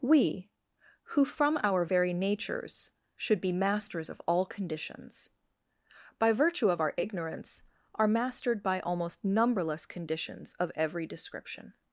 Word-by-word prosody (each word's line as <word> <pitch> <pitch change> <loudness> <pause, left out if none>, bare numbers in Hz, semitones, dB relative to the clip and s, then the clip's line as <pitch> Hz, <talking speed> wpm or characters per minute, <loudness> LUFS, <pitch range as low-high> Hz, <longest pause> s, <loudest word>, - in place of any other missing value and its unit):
We, 250 -8 +4 0.6
who 285 -3 +4
from 295 +1 +2
our 190 -4 +3
very 180 +1 +2
natures 205 - -2 0.3
should 215 -6 +2
be 185 - 0
masters 195 -2 +1
of - - -11
all 175 +2 +3
conditions, 170 -5 -6 0.9
by 225 0 +5
virtue 275 -1 +3
of 175 -2 +2
our 155 -1 +1
ignorance 175 -3 -2 0.3
are 220 - +4
mastered 235 -1 +2
by 185 -1 +1
almost 175 +1 -3
numberless 195 -6 +2
conditions 160 -2 -5
of 175 -1 -1
every 160 +1 -1
description. - - -6
190 Hz, 130 wpm, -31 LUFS, 175-225 Hz, 0.9 s, by